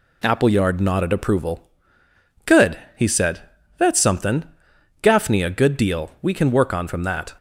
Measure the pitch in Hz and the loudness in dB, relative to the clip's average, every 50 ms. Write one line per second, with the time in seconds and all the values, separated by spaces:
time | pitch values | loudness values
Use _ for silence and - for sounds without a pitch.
0 | _ _ _ _ - 113 117 117 123 113 104 98 95 92 90 90 98 98 92 98 | _ _ _ _ -2 -2 0 2 2 2 2 4 2 0 0 0 0 0 0 0
1 | 92 85 101 98 - - 107 90 73 82 82 - _ _ _ _ _ _ _ _ | 0 -2 -2 -2 0 -2 -2 -2 -2 -6 -8 -8 _ _ _ _ _ _ _ _
2 | _ _ _ _ _ _ _ _ _ - 320 320 113 90 80 - - - _ - | _ _ _ _ _ _ _ _ _ 4 4 4 4 4 0 -10 -16 -20 _ -2
3 | 120 104 - - 95 85 82 - - _ _ _ _ _ _ _ 339 359 - - | -2 0 0 0 -2 -2 -4 -6 -14 _ _ _ _ _ _ _ 0 0 2 2
4 | - - - - - 101 113 160 - - _ _ _ _ _ _ _ _ _ _ | 0 0 0 0 -2 -2 -2 -4 -6 -10 _ _ _ _ _ _ _ _ _ _
5 | - 214 220 214 - - 110 95 87 90 92 - 131 143 143 - 117 95 87 82 | 2 2 2 4 0 0 0 0 0 -2 0 0 0 0 2 0 -2 -2 -2 -4
6 | 78 - - _ - 175 190 - 160 135 120 135 131 - - 87 87 85 - 87 | -6 -10 -12 _ -6 -6 -2 0 0 0 2 2 0 0 -2 -6 -6 -6 -6 -6
7 | 87 92 90 80 - - - _ | -4 -4 -4 -6 -8 -12 -18 _